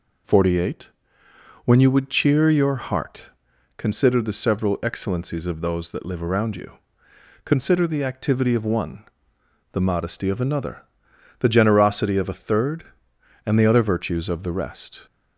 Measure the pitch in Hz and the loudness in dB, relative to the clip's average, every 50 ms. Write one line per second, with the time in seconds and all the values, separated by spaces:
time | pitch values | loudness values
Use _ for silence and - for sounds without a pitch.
0 | _ _ _ _ _ - - 98 92 92 90 87 85 107 156 _ - - _ _ | _ _ _ _ _ 2 4 4 4 4 2 2 0 -2 -4 _ -16 -20 _ _
1 | _ _ _ _ _ _ _ _ - - - - _ - 120 127 131 131 131 135 | _ _ _ _ _ _ _ _ -20 -20 -20 -8 _ 4 4 6 6 4 4 2
2 | 135 _ - - - 147 143 151 156 156 156 147 139 139 139 123 - - 107 80 | -2 _ -4 0 2 2 2 4 2 2 2 2 0 0 -2 -4 -6 -4 -4 -4
3 | - - - - - - _ _ _ _ _ _ _ _ _ - - 113 101 - | -4 -6 -14 -20 -20 -20 _ _ _ _ _ _ _ _ _ -4 -4 -4 0 2
4 | - 127 123 123 110 110 104 - - 120 107 107 113 101 101 - - 117 - - | 2 2 2 2 -2 -2 -6 -2 -2 -2 -2 0 0 -2 -2 -2 -4 -6 -6 -6
5 | - - 92 87 85 - 87 82 80 87 82 80 82 85 85 85 85 - - - | -4 -4 -4 -4 -4 -6 -8 -6 -6 -6 -6 -4 -4 -4 -4 -4 -6 -8 -10 -10
6 | - 85 92 82 85 85 92 98 110 113 101 - - - - _ _ _ _ _ | -8 -8 -8 -6 -4 -4 -2 -2 -2 -4 -6 -8 -12 -14 -18 _ _ _ _ _
7 | _ _ _ _ _ _ _ _ _ - 143 135 - - 180 180 175 165 160 143 | _ _ _ _ _ _ _ _ _ 0 0 0 2 0 0 2 0 -2 -2 -4
8 | 143 131 127 _ - - 131 127 131 127 120 113 107 107 110 113 85 78 - 95 | -4 -4 -6 _ -2 -2 0 2 2 0 0 0 0 -2 -2 -2 -2 -6 -10 -16
9 | - _ _ _ _ _ _ _ _ _ _ _ _ _ _ 92 92 92 90 85 | -20 _ _ _ _ _ _ _ _ _ _ _ _ _ _ 0 0 2 0 0
10 | 82 82 - - 101 95 98 107 127 135 147 143 - 71 - - _ _ _ _ | -2 -4 -6 -4 -4 -4 -2 -2 -2 -4 -2 -4 -6 -8 -10 -12 _ _ _ _
11 | _ _ _ _ _ _ _ _ - 117 107 117 110 110 104 104 104 104 101 - | _ _ _ _ _ _ _ _ 0 4 6 6 6 6 6 6 4 4 2 0
12 | 107 101 98 98 92 98 92 - _ - 110 107 120 143 156 165 - - _ _ | -2 0 0 -2 -2 -4 -8 -10 _ -2 0 0 0 -2 -6 -10 -14 -20 _ _
13 | _ _ _ _ _ _ _ _ _ 107 107 110 110 110 113 120 110 107 90 87 | _ _ _ _ _ _ _ _ _ 0 2 4 4 6 4 4 4 2 0 -2
14 | - - 87 85 82 92 87 82 95 90 85 92 76 65 - - - - - - | -2 -4 -4 -4 -2 -4 -6 -4 -4 -6 -4 -4 -6 -8 -10 -14 -14 -14 -16 -20
15 | - _ _ _ _ _ _ | -20 _ _ _ _ _ _